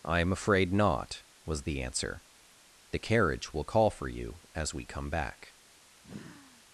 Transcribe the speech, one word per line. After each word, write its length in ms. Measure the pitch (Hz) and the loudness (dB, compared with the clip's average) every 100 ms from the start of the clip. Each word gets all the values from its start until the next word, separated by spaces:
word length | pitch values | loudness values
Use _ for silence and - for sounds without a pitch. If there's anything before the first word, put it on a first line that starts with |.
"I 160 | - 85 | 2 2
am 120 | 87 | 2
afraid 420 | 95 - 95 92 | 2 4 4 6
not," 480 | 98 104 64 - - - - | 4 4 2 -4 -12 -14 -16
was 160 | - 76 | -6 -4
the 180 | 67 69 | -2 -4
answer. 440 | 62 - 50 - - - - - - - - | -4 -4 -6 -8 -14 -20 -20 -20 -20 -20 -6
"The 80 | 80 | -6
carriage 560 | - 113 90 62 - | 2 4 4 2 -6
will 100 | 73 | -6
call 280 | 73 110 107 | 0 4 4
for 160 | - 67 | 2 -10
you 320 | 60 58 82 - | -8 -10 -10 -10
as 180 | - 76 | -6 -4
we 100 | 69 | -6
come 280 | 60 73 73 | -8 -8 -4
back. 420 | 82 62 - - - - - - - - - - 294 269 - - | -2 -4 -8 -20 -20 -20 -20 -20 -20 -16 -14 -14 -18 -20 -20 -20